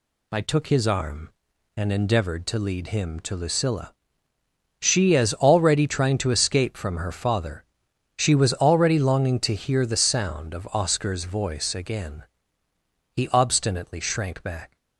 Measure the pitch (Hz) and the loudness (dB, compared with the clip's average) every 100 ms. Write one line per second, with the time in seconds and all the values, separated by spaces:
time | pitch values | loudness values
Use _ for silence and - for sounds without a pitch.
0 | _ _ _ 107 - 156 - 143 110 98 | _ _ _ -6 -2 -2 2 0 2 -2
1 | 76 76 80 _ _ _ _ - 104 101 | -4 -8 -12 _ _ _ _ -4 -2 0
2 | 101 117 92 82 90 113 101 90 90 107 | 2 2 2 -6 -4 -4 -2 -4 -4 -4
3 | 87 80 - 92 85 - 135 98 80 _ | -4 -8 -8 -6 -4 -2 -2 -4 -8 _
4 | _ _ _ _ _ _ _ _ - 175 | _ _ _ _ _ _ _ _ 0 4
5 | 190 151 110 127 135 170 165 147 147 - | 6 6 4 4 6 8 6 4 2 0
6 | 135 131 127 120 - 139 120 - 104 85 | 0 2 0 0 2 0 0 -4 -6 -4
7 | 87 - 123 107 82 73 _ _ _ _ | -6 -4 -2 -2 -4 -12 _ _ _ _
8 | _ - - 143 135 - 139 165 165 160 | _ -4 2 4 4 4 4 4 4 4
9 | 131 135 131 123 - 104 - 131 123 110 | 2 2 2 0 -2 -4 -2 0 0 0
10 | - 127 95 73 80 85 98 107 92 - | 0 0 -4 -6 -8 -10 -6 -4 -2 -2
11 | 104 92 87 104 98 76 - 95 87 110 | -2 -4 -4 -4 -4 -4 -6 -6 -6 -8
12 | 80 76 - _ _ _ _ _ _ _ | -8 -12 -18 _ _ _ _ _ _ _
13 | _ - 127 123 127 - 110 90 85 85 | _ -6 0 2 2 0 -2 -4 -8 -8
14 | - - 87 85 95 82 - _ _ | -6 -6 -6 -8 -10 -10 -14 _ _